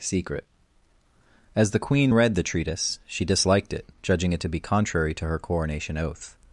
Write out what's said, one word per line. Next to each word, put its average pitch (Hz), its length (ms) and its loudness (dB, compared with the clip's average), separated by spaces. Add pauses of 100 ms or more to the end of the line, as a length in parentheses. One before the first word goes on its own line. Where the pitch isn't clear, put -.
secret - 440 -4 (1080)
As 110 160 4
the 110 80 0
queen 139 340 2
read 117 220 4
the 87 80 2
treatise, 80 600 -4
she - 200 -6
disliked 95 480 2
it, - 160 -10 (120)
judging 90 300 2
it 85 100 -2
to 90 80 -4
be 80 120 -4
contrary 85 540 0
to - 100 -8
her 80 140 -2
coronation 78 580 -4
oath. 80 400 -6 (160)